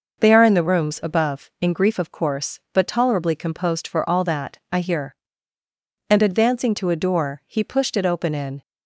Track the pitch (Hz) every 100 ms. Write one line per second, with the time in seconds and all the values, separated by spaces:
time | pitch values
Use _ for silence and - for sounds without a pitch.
0 | _ _ 214 226 226 190 160 180 151 -
1 | 165 165 151 139 - _ 175 175 202 220
2 | 165 - 156 139 - - _ - - 233
3 | 254 208 170 156 165 156 180 165 - 165
4 | - 180 180 151 139 - _ 180 175 165
5 | 139 _ _ _ _ _ _ _ _ _
6 | _ 208 208 185 226 247 240 208 180 165
7 | 180 180 143 143 _ - 214 269 269 208
8 | 180 175 160 147 139 139 _ _